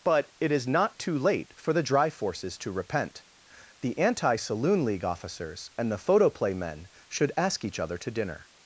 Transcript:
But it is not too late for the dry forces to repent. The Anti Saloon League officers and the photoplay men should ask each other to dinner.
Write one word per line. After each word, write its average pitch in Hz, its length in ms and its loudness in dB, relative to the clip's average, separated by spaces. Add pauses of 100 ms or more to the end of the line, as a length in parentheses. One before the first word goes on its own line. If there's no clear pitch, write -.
But 156 260 4 (100)
it 156 120 2
is 135 160 2
not 170 320 2
too 165 180 -2
late 131 400 0
for - 160 -2
the 160 100 2
dry 139 260 4
forces 95 500 -6
to 110 120 -8
repent. 92 520 -4 (580)
The - 160 -2
Anti 160 380 2
Saloon 139 500 0
League 101 180 -2
officers 85 720 -8
and 117 140 -2
the 104 60 -2
photoplay 170 560 4
men 85 340 -6 (220)
should 143 260 0
ask 180 300 0
each 98 140 -6
other 85 180 -4
to - 140 -8
dinner. 101 380 -6 (160)